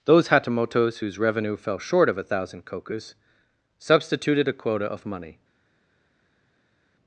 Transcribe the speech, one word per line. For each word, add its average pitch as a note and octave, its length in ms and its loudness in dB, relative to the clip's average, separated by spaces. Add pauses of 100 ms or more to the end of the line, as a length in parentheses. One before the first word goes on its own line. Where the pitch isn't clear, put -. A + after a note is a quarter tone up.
Those D#3+ 240 6
Hatamotos A#2 680 0
whose G2 220 -8
revenue G#2+ 380 0
fell G2 220 -6
short F3 300 2
of F#2 80 -2
a F#2+ 60 -6
thousand F#2 420 -6
kokus G#2 500 -10 (640)
substituted D3 720 2
a C3+ 60 -2
quota G#2+ 320 -4
of G#2+ 220 -8
money. F2 340 -12 (1700)